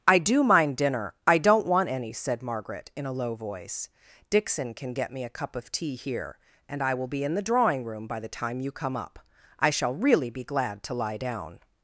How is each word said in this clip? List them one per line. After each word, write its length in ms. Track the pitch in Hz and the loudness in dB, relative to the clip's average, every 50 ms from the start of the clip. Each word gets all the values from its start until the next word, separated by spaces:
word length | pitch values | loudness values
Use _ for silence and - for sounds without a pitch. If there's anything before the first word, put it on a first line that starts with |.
| _ | _
"I 100 | - 190 185 | 6 6 6
do 240 | 156 180 247 285 285 | 6 4 4 4 6
mind 340 | 240 196 170 156 147 131 | 6 6 6 6 4 2
dinner. 360 | 120 143 139 135 117 104 90 _ _ _ | 2 2 2 2 0 -4 -6 _ _ _
I 100 | - 170 | 4 4
don't 280 | 165 151 208 214 220 - | 6 6 6 6 6 4
want 220 | 175 175 180 190 127 | 2 2 2 2 0
any," 220 | 131 131 120 113 | -2 -4 -4 -6
said 300 | 113 - - 139 123 113 | -8 -6 -4 -4 -4 -2
Margaret, 500 | 127 123 117 110 98 - 104 85 - - _ | -2 -6 -6 -6 -6 -6 -10 -10 -10 -12 _
in 100 | 143 143 | -8 -6
a 60 | 139 | -4
low 220 | 131 131 123 120 113 | -4 -2 -2 -4 -4
voice. 560 | 110 113 104 101 92 90 - - - - - _ _ _ - - - _ _ | -4 -6 -6 -6 -8 -10 -10 -10 -10 -10 -12 _ _ _ -20 -20 -20 _ _
"Dixon 440 | - 214 214 - - - 135 120 113 | 0 0 0 0 -4 -4 -4 -6 -6
can 200 | - 139 127 120 | -8 -8 -6 -4
get 180 | 135 127 - | -4 -4 -4
me 120 | 131 135 127 | -4 -8 -8
a 60 | 120 | -8
cup 260 | _ - 156 - - | _ -8 -8 -6 -6
of 140 | 123 - - | -10 -8 -6
tea 240 | - - 170 151 131 | -6 -6 -4 -4 -6
here, 420 | 120 - 139 123 107 80 71 - _ _ _ _ _ _ - | -6 -6 -4 -4 -4 -6 -8 -12 _ _ _ _ _ _ -10
and 140 | 143 143 | -6 -2
I 120 | 139 131 131 | 0 0 0
will 120 | 127 131 | -2 -2
be 160 | 123 143 139 143 | -4 -2 -2 -2
in 100 | 143 165 | 0 -2
the 80 | 202 | -2
drawing 420 | 196 214 233 254 240 196 147 131 120 | 0 2 2 4 4 4 2 0 -4
room 220 | 113 110 107 110 | -6 -8 -8 -6
by 140 | 110 120 113 | -6 -6 -6
the 80 | 107 110 | -6 -10
time 320 | - - 120 117 120 127 | -8 -6 -4 -4 -4 -2
you 120 | 131 139 | -4 -6
come 240 | - - 156 135 131 | -6 -4 -4 -2 -2
up. 240 | 120 92 - _ - _ _ _ _ _ _ _ - | -4 -6 -8 _ -20 _ _ _ _ _ _ _ 2
I 100 | - 151 | 2 2
shall 240 | 147 - 143 123 131 | 2 2 0 -2 0
really 360 | 160 226 285 254 170 131 120 | 2 4 4 4 4 4 -4
be 140 | 117 131 123 | -6 -8 -8
glad 380 | - 139 139 127 110 104 101 - | -2 -2 0 0 0 -4 -8 -8
to 100 | - 135 | -6 -4
lie 240 | 120 113 107 107 104 | -2 -2 -2 -4 -4
down." 420 | 127 123 117 104 82 78 87 98 _ _ _ _ | -4 -4 -4 -6 -8 -10 -12 -18 _ _ _ _